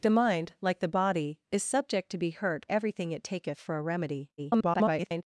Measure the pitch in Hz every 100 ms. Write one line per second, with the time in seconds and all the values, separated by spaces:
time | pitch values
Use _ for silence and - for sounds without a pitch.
0 | 220 220 240 175 165 _ 190 180 175 185
1 | 190 175 147 156 _ 202 - 269 277 196
2 | - 175 170 160 196 151 - 208 214 202
3 | 170 156 - 185 - 147 - 156 156 175
4 | 170 139 151 - 147 226 180 170 196 156
5 | 170 170 -